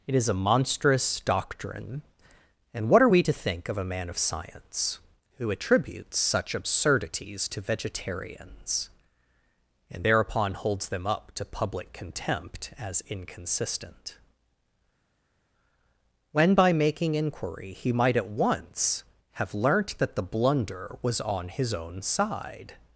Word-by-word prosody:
It 135 - -1
is 125 -3 +4
a 110 - +3
monstrous 130 +7 +3
doctrine; 135 +6 -4 0.7
and 115 -1 -3
what 230 - +10
are 260 - +8
we 180 -5 +8
to 160 -3 +1
think 90 -9 -5
of 100 - -3
a 95 - -3
man 90 -1 -6
of - - -12
science - - -2 0.4
who - - -3
attributes - - +1
such - - +2
absurdities 100 0 +1
to 105 - -7
vegetarians, 95 - -5 1.0
and 85 - -11
thereupon 110 -2 +3
holds 100 +1 -3
them 95 0 -5
up 105 - -3
to - - -5
public - - -6
contempt - - -6
as - - -3
inconsistent, 90 -3 -5 2.1
when 160 +6 +6
by 185 -2 +7
making 155 +1 +2
inquiry 150 -10 -4
he 125 +7 -2
might 120 +1 +3
at 120 - +1
once 105 - 0 0.3
have - - -5
learnt 195 - +1
that 135 - -1
the 105 - -2
blunder 110 -1 -1
was 120 -3 0
on 95 -4 -4
his 115 +3 -2
own 85 +2 -9
side? 200 - -3
110 Hz, 130 wpm, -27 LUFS, 95-145 Hz, 2.1 s, what